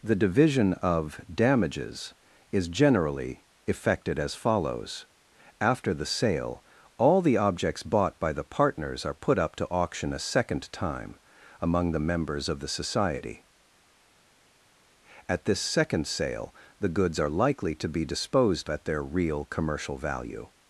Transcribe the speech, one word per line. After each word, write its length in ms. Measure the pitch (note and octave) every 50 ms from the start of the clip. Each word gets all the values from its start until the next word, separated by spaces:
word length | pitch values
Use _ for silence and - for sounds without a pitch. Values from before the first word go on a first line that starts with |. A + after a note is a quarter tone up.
| -
The 120 | G#2 A2
division 580 | F#2 A2 F#2+ F2 B2+ D#3 D#3 C3+ C3+ G#2+ F#2+ F2
of 480 | - - F#2 E2+ E2 D#2 D#2 - - - -
"damages" 840 | E2+ - A2+ B2+ C#3+ B2 F#2 D2 - D2+ A#1 A1+ - - - - - _ _ _ _ _ _ _
is 160 | - G2+ F2
generally 760 | E2+ E2+ F2+ D3 C#3+ B2+ F#2+ D#2+ D2 C#2+ C#2 B1+ B1+ B1+ - _ _ _ _ _
effected 500 | - F#2+ - - A#2 F#2+ - _ F2 D#2
as 160 | D#2 D2 C#2+ -
follows: 720 | - - A#2+ A2 G#2 D#2+ C2 B1 A#1 G#1 - - - - _ _ _ _ _ _ _ - - _ _
After 340 | G#2 A2+ B2+ - - A2 F2
the 140 | C#2+ D2
sale 560 | - - - C3 A2+ F2 C#2 A#1+ A#1+ B1 - _ - - - - - _
all 240 | - A2+ C#3+ F3 F#3+
the 160 | F3 D#3+ A#2
objects 460 | G2 G#2 G2+ F2+ E2+ - E2+ D2+ - -
bought 360 | D#2+ A2+ G#2+ F#2+ E2 - _
by 140 | E2+ D#2+ D2
the 100 | - -
partners 640 | _ - - C#3+ C#3+ - - D2+ C#2 B1+ C2 -
are 80 | D2+ C#2+
put 240 | _ - - C3+
up 180 | G2 E2 D#2 -
to 120 | - - -
auction 420 | F2 F2+ F2 E2 - - - D2
a 60 | C#2
second 560 | C2+ - - - C3+ A#2 - F2 C#2 - - -
time 460 | - G#2 E2+ C2+ B1 G#1+ G1+ - - _ _ - - - - - -
among 300 | E2+ E2+ E2+ F2 F2 F2
the 80 | D#2+ D#2
members 500 | D#2 E2 F2 E2+ D#2+ D2 D2+ D2 C#2+ -
of 120 | D#2 C#2
the 60 | C#2+
society. 760 | C#2+ - - C#2+ - - A#2+ G#2 F2 D2 B1 - A1+ A1+ - _ _ _ _ _ _ _ _ _ _ _ _ _ _ _ _ _ _ _ _ _ _ _ _ _ _ _ _ _ _ _ _ _ - - - -
At 160 | - F#2 F2+ _
this 160 | - G2 -
second 480 | - - - E3 D#3 - - F2 D2
sale 480 | - - - D#2+ C2 A#1+ G#1+ A1+ - _ - - - - _
the 100 | G#2 F#2+
goods 300 | D#2+ G2+ F#2+ F2 D#2+ E2
are 100 | D#2 D2
likely 460 | D2+ F2+ A#2 C#3+ C3+ - - E2+ D#2
to 140 | - - F2
be 160 | D2 E2+ D#2+
disposed 640 | - E2 - - - - C3+ B2+ G#2+ F2 D2+ -
at 180 | - D2+ D2 _
their 180 | - D#2 D2+ C#2
real 420 | C2+ D2 F#2 F2 D#2+ D2+ D2 C#2+
commercial 540 | _ - - E2 D#2 D2+ D2 - - D2 B1+
value. 500 | C#2+ D2 C2+ B1+ B1 A#1 - G#1+ A1+ - _ _ _